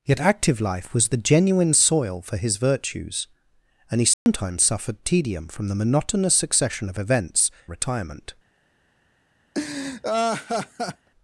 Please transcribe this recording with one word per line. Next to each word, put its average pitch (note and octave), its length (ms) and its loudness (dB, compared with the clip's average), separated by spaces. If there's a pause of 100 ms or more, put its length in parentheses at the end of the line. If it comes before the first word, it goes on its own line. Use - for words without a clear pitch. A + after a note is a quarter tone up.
Yet C3+ 160 0
active F3 400 2
life F#2 360 -4
was A#2 140 2
the C3 80 0
genuine E3+ 580 4
soil G2+ 480 2
for - 140 -6
his G#2 200 -2
virtues; A2+ 720 -2 (640)
and A#2 100 0
he A#2 40 4
sometimes F#2+ 580 2
suffered - 420 -2
tedium G#2+ 420 0
from G#2 200 -6
the G2 80 -2
monotonous D3+ 580 2
succession - 560 0
of F#2 80 -8
events G#2 540 0 (140)
retirement. F2 680 -8 (3000)